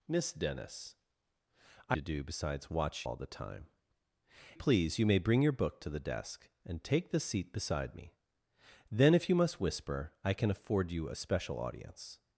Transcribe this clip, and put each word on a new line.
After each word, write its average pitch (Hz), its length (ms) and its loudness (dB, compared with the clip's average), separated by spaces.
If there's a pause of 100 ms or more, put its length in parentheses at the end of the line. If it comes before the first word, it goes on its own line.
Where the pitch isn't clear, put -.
"Miss 165 260 0
Dennis, - 600 -6 (920)
I 127 80 2
to 78 80 0
do 73 220 -4
besides 71 460 -6
watch 80 380 -2
all 62 140 -6
the 65 100 -10
time. 50 400 -12 (880)
Please 90 440 4
you 110 80 4
may 104 120 8
bring 113 240 4
your 147 100 4
book 98 300 -2
to 76 80 -6
the 73 100 -4
desk 65 500 -8 (160)
and 82 160 -6
take 160 280 -2
the 165 100 0
seat - 320 -4
beside 71 420 -4
me; - 200 -16 (760)
then 135 240 6
if 170 160 2
you 180 60 6
must 175 240 2
whisper, 76 540 -4 (100)
I 98 100 0
can 107 160 2
afford 95 420 -2
you 80 160 -4
a 58 80 -8
special 85 420 -4
audience." - 600 -10 (180)